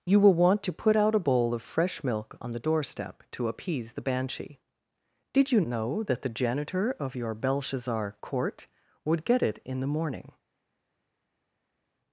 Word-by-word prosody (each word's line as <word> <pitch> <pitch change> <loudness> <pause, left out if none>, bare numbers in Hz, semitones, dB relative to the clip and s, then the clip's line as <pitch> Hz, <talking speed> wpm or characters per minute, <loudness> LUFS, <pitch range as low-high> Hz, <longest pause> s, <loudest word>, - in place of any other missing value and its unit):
You 200 +3 +6
will 200 -1 +9
want 180 +4 +4
to 180 - -1
put 215 -1 +3
out 215 0 +4
a 215 - +5
bowl 125 -8 +2
of 115 - -3
fresh 165 +9 -1
milk 110 -5 -3
on 120 - -6
the 120 - -4
doorstep 155 +2 -2
to 120 - -2
appease 120 - -4
the - - -7
banshee, 130 +1 -3 0.7
did 275 +1 +4
you 225 -4 +6
know 120 - -2
that 205 - -1
the 130 - -2
janitor 145 - -1
of 135 - -6
your 115 -2 -3
Belshazzar 125 -4 -2
Court - - -4 0.4
would 160 +1 +1
get 245 +1 +4
it 110 - +1
in 130 0 -5
the 135 - -2
morning. 150 0 -3
135 Hz, 170 wpm, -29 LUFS, 120-180 Hz, 0.7 s, will